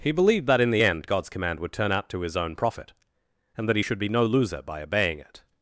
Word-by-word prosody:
He 150 - +1
believed 190 +4 +3
that 130 -3 +5
in 120 -1 +4
the 110 0 +4
end 85 -9 +3
God's - - -2
command 85 -3 -4
would 85 - -8
turn 105 -2 -1
out 95 +1 -1
to 90 - -7
his 85 0 -5
own 85 -2 -3
profit, - - -4 0.6
and 110 -1 -5
that 115 - +3
he 105 - +2
should 110 +1 -3
be 105 0 -2
no 120 +2 +2
loser 115 -2 +1
by 75 -1 -10
obeying 85 0 0
it. 75 - -21
105 Hz, 265 wpm, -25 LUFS, 85-120 Hz, 0.6 s, that